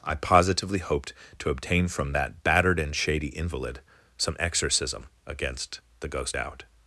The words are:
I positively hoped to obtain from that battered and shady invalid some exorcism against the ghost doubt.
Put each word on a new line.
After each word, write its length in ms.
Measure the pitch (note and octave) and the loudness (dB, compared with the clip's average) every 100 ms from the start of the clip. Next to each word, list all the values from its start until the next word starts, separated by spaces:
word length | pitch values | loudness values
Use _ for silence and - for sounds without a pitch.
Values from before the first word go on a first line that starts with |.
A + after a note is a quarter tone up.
I 120 | D2+ | -4
positively 640 | D#2 - F2+ F2+ F#2 F#2 F#2 | -4 6 6 6 0 0 -4
hoped 340 | - D2 - - - - | 0 -2 -2 -16 -20 -6
to 120 | D#2+ | -4
obtain 360 | C2+ - F2 F2+ | -4 2 2 2
from 240 | - C#2+ | 0 -2
that 300 | C#2+ C#2 - | 0 -2 -2
battered 360 | D#2 E2+ F#2 E2 | 2 4 4 2
and 160 | D2 | 0
shady 400 | - - D2+ D#2 | -2 0 0 -2
invalid 460 | - E2+ C#2 A#1+ A#1+ _ - _ - | -4 -4 -4 -6 -8 _ -20 _ -4
some 180 | - D#2 | -4 0
exorcism 680 | E2+ - E2+ - C#2 G#1 - _ - | 0 0 2 0 0 -6 -12 _ -14
against 520 | D2+ C#2+ B1 - - _ _ | -6 -6 -6 -10 -12 _ _
the 80 | C#2+ | -8
ghost 300 | C2+ B1+ | -6 -4
doubt. 340 | C2 - - - _ | -6 -6 -10 -20 _